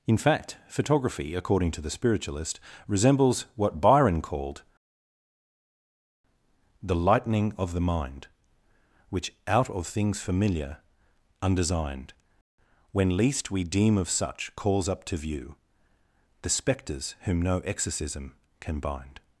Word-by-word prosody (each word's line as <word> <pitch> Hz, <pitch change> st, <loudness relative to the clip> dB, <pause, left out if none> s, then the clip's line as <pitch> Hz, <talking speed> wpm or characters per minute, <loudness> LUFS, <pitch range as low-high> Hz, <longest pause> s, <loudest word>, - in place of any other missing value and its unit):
In 115 Hz, -2 st, +5 dB
fact, -, -, +1 dB
photography, 120 Hz, -, 0 dB
according 90 Hz, -1 st, +1 dB
to 80 Hz, -, -8 dB
the 80 Hz, +1 st, -7 dB
spiritualist, 85 Hz, -, -2 dB, 0.3 s
resembles 130 Hz, +5 st, +5 dB
what 105 Hz, -, -1 dB
Byron 80 Hz, +2 st, +7 dB
called, 70 Hz, -2 st, -7 dB, 2.2 s
The 95 Hz, -, -1 dB
lightning 105 Hz, +3 st, +3 dB
of 95 Hz, -2 st, -3 dB
the 90 Hz, -, -2 dB
mind, 75 Hz, -7 st, -3 dB, 0.8 s
Which -, -, -4 dB
out -, -, +3 dB
of 85 Hz, -, -5 dB
things 105 Hz, 0 st, -1 dB
familiar, 90 Hz, -8 st, -1 dB, 0.6 s
undesigned, 85 Hz, -8 st, -1 dB, 0.8 s
When 95 Hz, -2 st, +2 dB
least 125 Hz, +6 st, +1 dB
we 95 Hz, -1 st, -1 dB
deem 100 Hz, +4 st, +3 dB
of 90 Hz, -4 st, -1 dB
such, -, -, -1 dB
calls 100 Hz, -1 st, 0 dB
up 95 Hz, -, -4 dB
to 100 Hz, -5 st, -4 dB
view 75 Hz, -5 st, -8 dB, 0.9 s
The -, -, -6 dB
spectres 70 Hz, -3 st, -1 dB
whom 85 Hz, -1 st, -1 dB
no 90 Hz, +1 st, +1 dB
exorcism 70 Hz, -5 st, -4 dB, 0.3 s
can 80 Hz, -4 st, -6 dB
bind. 70 Hz, -1 st, -8 dB
90 Hz, 120 wpm, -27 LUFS, 75-105 Hz, 2.2 s, Byron